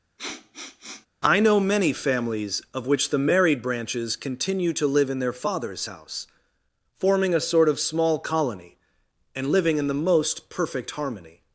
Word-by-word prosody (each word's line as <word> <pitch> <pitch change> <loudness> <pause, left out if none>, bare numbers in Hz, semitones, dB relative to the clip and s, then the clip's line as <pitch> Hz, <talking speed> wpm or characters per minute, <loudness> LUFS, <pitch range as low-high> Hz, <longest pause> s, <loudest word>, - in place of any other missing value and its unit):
I - - +6
know 210 -1 +6
many 195 -2 +2
families 115 -7 -2
of 130 -2 -6
which 140 -1 +2
the 145 - +1
married 150 -1 +3
branches 120 -2 -3
continue 170 +6 -2
to 150 - 0
live 140 -1 +2
in 135 -1 -3
their 125 -1 -1
father's 125 - -4
house, - - -9 0.7
forming 190 -2 +2
a - - +4
sort 160 0 +4
of 150 - 0
small 160 0 +1
colony, 125 - -4 0.6
and 135 +2 -3
living 165 -4 +3
in 145 -1 -1
the 140 - -1
most 160 +1 +1
perfect 155 -8 -4
harmony. 100 - -8
145 Hz, 150 wpm, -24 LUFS, 125-165 Hz, 0.7 s, I